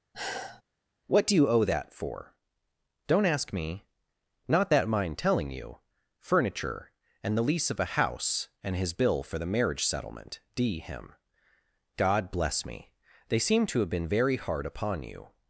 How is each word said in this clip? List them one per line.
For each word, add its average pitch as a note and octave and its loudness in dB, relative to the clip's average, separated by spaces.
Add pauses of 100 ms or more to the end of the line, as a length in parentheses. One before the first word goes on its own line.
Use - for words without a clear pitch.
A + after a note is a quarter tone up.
(1040)
"What - 4
do G#3 4
you C#3+ 6
owe A2+ 6
that E2 -2
for?" A1 -8 (760)
"Don't G3+ 4
ask D3+ 0
me. E2+ -4 (640)
Not F3 2
that B2+ 4
mind G2 0
telling B2 2
you; B1 -10 (400)
furniture, F#2+ -2 (320)
and G#2+ 2
the A2+ 4
lease D3+ 0
of G#2 -2
a - -2
house, - -2 (120)
and F#2+ -2
his F2+ -2
bill E2+ 2
for - -8
the E2 -4
marriage G2 0
settlement, A1 -8 (140)
d A2+ 0
him." A#1 -12 (800)
"God F#2+ 2
bless D#2+ -2
me. - -14 (360)
They A2+ 0
seem A3 2
to - -2
have G2 2
been E2+ -2
very B2 2
hard D2 -4
upon F#2 -4
you." G1+ -14 (180)